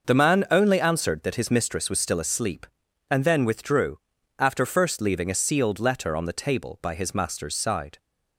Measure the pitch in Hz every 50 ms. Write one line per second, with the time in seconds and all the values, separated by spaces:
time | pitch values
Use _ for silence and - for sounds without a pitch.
0 | _ - 123 135 147 160 180 196 - - 156 185 208 208 190 180 151 165 170 160
1 | - - 80 78 - 98 - - 110 - 120 120 - - - 82 - - 101 -
2 | - - 98 85 80 - - - 120 101 76 - - _ _ _ _ _ _ _
3 | _ _ 143 135 135 170 165 147 127 110 110 - - - 143 135 92 73 73 _
4 | _ _ _ _ _ _ _ - 135 135 - - 131 - - 185 180 160 - -
5 | 107 101 92 85 87 92 95 - - - 151 143 127 107 101 90 110 123 127 -
6 | - 85 78 80 85 85 - - - 143 139 98 67 64 78 _ - 87 80 85
7 | 95 85 - 104 90 - - - - 73 - - - 113 104 85 71 73 - _
8 | _ _ _ _ _ _ _